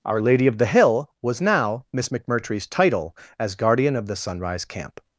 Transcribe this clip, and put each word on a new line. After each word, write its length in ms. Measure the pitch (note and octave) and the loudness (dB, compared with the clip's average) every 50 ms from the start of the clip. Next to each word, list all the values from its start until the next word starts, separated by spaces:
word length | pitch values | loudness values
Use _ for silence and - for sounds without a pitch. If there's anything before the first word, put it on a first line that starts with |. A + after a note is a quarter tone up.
| _ | _
"Our 160 | G2+ G#2+ A2 | -2 -2 0
Lady 280 | G#2+ B2+ B2+ B2+ C3 | 4 4 4 4 4
of 100 | C3 A2+ | 2 2
the 80 | G#2+ A#2+ | 2 -2
Hill" 460 | G#2 E3 B3 A3 C3 A2 B2 D3 _ _ _ | 4 4 6 6 6 4 0 -4 _ _ _
was 200 | - A#2+ A#2+ - | -6 -6 -4 -2
now 440 | F3 G#3 G#3+ D#3+ A#2+ G#2 G#2+ B2 - _ - | 0 0 2 2 0 -2 -4 -6 -10 _ -6
Miss 160 | C3 A#2+ | -6 -4
McMurtry's 580 | - B2+ A#2+ - - A#2+ A#2 - - G#2+ G2+ - | -4 -6 -6 -2 -2 -2 -2 -2 -4 -6 -6 -6
title 480 | - - - F#3 F3+ A#2+ F2+ D2+ E2 - - - - _ | -6 0 2 2 4 2 0 -4 -6 -12 -18 -20 -20 _
as 160 | - A2+ G2+ F#2+ | -6 -6 -6 -4
guardian 440 | - A2+ A2 A#2 B2+ C3 D3 C#3 | 0 2 2 4 4 2 0 0
of 100 | A#2+ G#2+ | -2 -4
the 80 | G#2 G2+ | -6 -8
Sunrise 480 | - - G2+ F2+ F2 F2+ F2 F2 F2+ - | -8 -6 -8 -6 -6 -6 -6 -6 -6 -8
Camp. 380 | _ - G2 - - _ - _ _ _ | _ -12 -12 -12 -12 _ -20 _ _ _